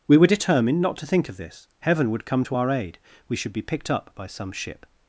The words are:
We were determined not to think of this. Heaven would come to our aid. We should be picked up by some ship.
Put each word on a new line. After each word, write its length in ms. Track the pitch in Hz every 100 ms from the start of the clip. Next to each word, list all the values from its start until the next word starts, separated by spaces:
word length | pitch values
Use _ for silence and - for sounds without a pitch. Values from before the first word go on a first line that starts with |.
| -
We 100 | 151
were 100 | 175
determined 540 | 202 - 143 117 165
not 160 | 180 -
to 80 |
think 240 | 139 185 -
of 80 | 92
this. 300 | 82 - _ _
Heaven 280 | 160 165 120
would 160 | 110
come 180 | - 131
to 140 | 123
our 160 | 127 127
aid. 280 | 135 92 - _ - _
We 80 | 117
should 160 | 110
be 100 | 107
picked 280 | - 156 -
up 220 | 123 -
by 120 | - 95
some 240 | - 95
ship. 340 | - - - - _